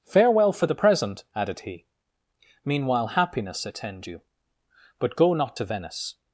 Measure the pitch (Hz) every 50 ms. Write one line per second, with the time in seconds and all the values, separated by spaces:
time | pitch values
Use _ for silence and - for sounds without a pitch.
0 | _ _ - 185 226 247 226 214 208 202 - - 175 156 156 - - 214 196 -
1 | - 101 98 - _ _ _ 107 101 98 90 - - 101 90 85 _ _ _ _
2 | _ _ _ _ _ _ _ _ _ _ _ _ _ 143 143 143 139 131 123 120
3 | 117 104 - 180 180 175 - 127 104 92 87 - - 104 - - - 107 98 95
4 | 95 90 85 82 _ _ _ _ _ _ _ _ _ _ _ _ _ _ _ _
5 | 147 123 - - 165 175 175 156 139 - - - 113 92 107 98 87 - - -
6 | - - - _ _ _